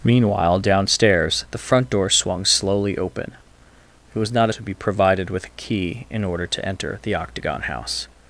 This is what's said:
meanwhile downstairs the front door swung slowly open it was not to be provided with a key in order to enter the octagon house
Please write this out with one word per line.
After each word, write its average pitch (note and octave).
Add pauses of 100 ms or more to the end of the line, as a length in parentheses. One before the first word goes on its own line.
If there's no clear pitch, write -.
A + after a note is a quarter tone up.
meanwhile G2+
downstairs F#2+
the -
front B2+
door G2
swung F#2
slowly G2+
open - (840)
it A2
was A2
not A2+
to A2
be G#2
provided F#2+
with F#2
a -
key G2+
in G#2+
order F2
to -
enter F#2+
the G#2
octagon -
house - (240)